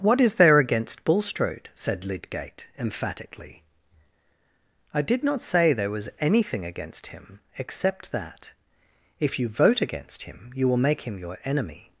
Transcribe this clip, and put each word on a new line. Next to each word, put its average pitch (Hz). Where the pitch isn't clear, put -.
"What 214
is 240
there 156
against 117
Bulstrode?" 156
said 92
Lydgate, 90
emphatically. -
"I 151
did 254
not 285
say 170
there 104
was 107
anything 151
against 85
him -
except -
that. 87
If -
you 123
vote 160
against -
him -
you 131
will 123
make 143
him 104
your 87
enemy." 123